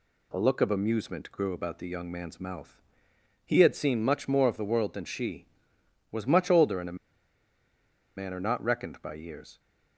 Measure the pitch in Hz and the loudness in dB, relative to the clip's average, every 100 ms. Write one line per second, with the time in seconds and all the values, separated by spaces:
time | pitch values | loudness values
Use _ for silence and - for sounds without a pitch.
0 | _ _ _ 92 113 135 113 98 104 113 | _ _ _ 0 0 2 0 2 2 0
1 | - 82 - - 98 87 87 82 90 87 | -2 -10 -10 -4 -4 -2 -6 -6 -8 -6
2 | 87 87 85 - 92 87 - _ _ _ | -6 -8 -8 -8 -8 -8 -12 _ _ _
3 | _ _ _ _ _ 170 170 - 147 120 | _ _ _ _ _ 6 6 6 0 2
4 | 113 143 - 135 131 110 101 117 104 101 | 0 0 0 2 2 0 -2 0 0 -4
5 | 85 - 120 82 _ _ _ _ _ _ | -10 -6 -6 -6 _ _ _ _ _ _
6 | _ 110 107 170 - 175 131 95 87 90 | _ -6 2 2 6 6 6 2 -6 -10
7 | _ _ _ _ _ _ _ _ _ _ | _ _ _ _ _ _ _ _ _ _
8 | _ - 95 92 101 120 113 120 92 69 | _ -10 -8 -4 -2 0 0 -2 -4 -10
9 | 76 78 82 73 - - _ _ _ | -10 -10 -10 -12 -16 -20 _ _ _